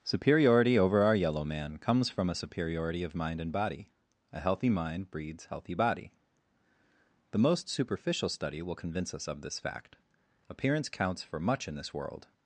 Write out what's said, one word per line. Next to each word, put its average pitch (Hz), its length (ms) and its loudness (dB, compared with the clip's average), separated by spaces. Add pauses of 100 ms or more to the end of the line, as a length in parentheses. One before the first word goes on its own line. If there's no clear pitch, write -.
Superiority 123 760 6
over 98 240 6
our 110 120 6
yellow 78 300 0
man 76 320 -6
comes 123 320 0
from 92 180 0
a 85 80 0
superiority 82 680 -4
of 80 100 -6
mind 82 260 -4
and 82 120 -4
body. 98 400 -4 (420)
A 78 60 -8
healthy 92 300 2
mind 87 420 -2
breeds 78 340 -10
healthy 78 300 -8
body. 107 360 0 (1160)
The - 80 -2
most 151 320 2
superficial - 580 -2
study 78 360 -6
will 85 120 -6
convince 85 380 -4
us 82 140 -8
of 73 140 -8
this - 180 -10
fact. - 380 -10 (520)
Appearance 143 400 0
counts 92 320 -2
for - 180 -8
much 110 280 -2
in 76 80 -8
this 71 180 -10
world. - 340 -8 (180)